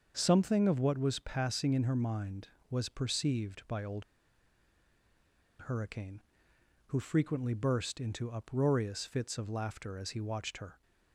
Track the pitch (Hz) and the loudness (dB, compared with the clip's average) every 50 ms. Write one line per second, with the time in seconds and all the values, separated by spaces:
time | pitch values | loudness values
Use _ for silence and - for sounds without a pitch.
0 | _ _ _ - - - 175 190 185 - 220 208 202 196 156 127 127 139 143 135 | _ _ _ 0 6 6 8 6 6 4 4 4 6 4 4 4 4 2 2 2
1 | 135 139 127 - _ - - 131 131 127 113 - - 139 135 131 123 127 131 123 | 0 0 0 -2 _ -4 -2 -2 -2 0 -2 0 2 2 4 4 4 2 2 2
2 | 120 117 110 107 101 98 98 98 98 - - _ _ _ 127 127 117 - _ - | 2 0 0 -2 -4 -4 -6 -8 -10 -14 -20 _ _ _ -2 -2 -2 -4 _ -4
3 | 135 117 - - - 147 131 117 107 101 95 - - - 117 104 104 101 101 104 | -4 -2 -2 0 0 0 0 0 -2 -6 -8 -12 -8 -6 -6 -4 -4 -4 -6 -8
4 | - _ _ _ _ _ _ _ _ _ _ _ _ _ _ _ _ _ _ _ | -8 _ _ _ _ _ _ _ _ _ _ _ _ _ _ _ _ _ _ _
5 | _ _ _ _ _ _ _ _ _ _ _ - - - 123 113 107 - - 113 | _ _ _ _ _ _ _ _ _ _ _ -16 -8 -6 -4 -4 -4 -6 -6 -10
6 | 101 95 98 107 - _ _ _ _ _ _ _ _ _ _ _ _ - - 131 | -10 -10 -12 -16 -18 _ _ _ _ _ _ _ _ _ _ _ _ -2 -2 -2
7 | - - - 160 151 - 151 131 127 123 117 107 117 135 127 117 - - - - | -2 2 2 2 2 2 -2 -2 0 -2 -2 0 2 2 2 2 0 -4 -6 -4
8 | 127 113 104 - 120 117 117 113 - - - 127 139 143 139 123 110 101 101 - | -4 -4 -2 -2 -4 -4 -4 -8 -8 -2 0 4 4 6 6 4 2 0 -4 -6
9 | - - - 135 120 - - - 107 104 110 110 110 110 - - - 107 95 95 | -8 -4 -4 -4 -4 -2 -6 -6 -4 -2 -2 -2 -2 -4 -6 -8 -10 -8 -8 -6
10 | 95 - - 113 107 107 110 107 - - - - 104 90 - _ _ _ _ _ | -8 -6 -4 -4 -4 -2 -4 -4 -6 -8 -10 -10 -14 -14 -14 _ _ _ _ _
11 | _ _ | _ _